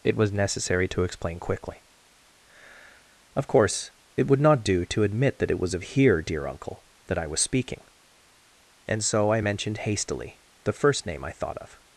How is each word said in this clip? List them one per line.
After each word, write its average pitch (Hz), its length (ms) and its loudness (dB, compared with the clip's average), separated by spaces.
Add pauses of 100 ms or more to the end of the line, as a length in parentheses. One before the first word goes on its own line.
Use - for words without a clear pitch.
It - 120 2
was 107 160 2
necessary 95 580 0
to - 140 0
explain 87 360 -6
quickly. - 440 -6 (1500)
Of 139 120 -4
course, - 440 2 (260)
it 131 100 0
would 139 140 4
not 147 240 4
do 92 220 2
to - 160 0
admit 110 360 0
that - 120 0
it 87 100 0
was 87 140 -2
of 87 80 -6
here 117 400 4
dear 78 240 -4
uncle - 380 -12 (220)
that 90 120 -2
I 82 80 -4
was 76 140 -4
speaking; - 420 -2 (1040)
and 107 160 -2
so 104 260 2
I 113 120 2
mentioned 104 380 -2
hastily - 640 -6 (260)
the 104 60 0
first - 320 2
name 73 200 -8
I 78 80 -8
thought - 260 -8
of. - 220 -18 (160)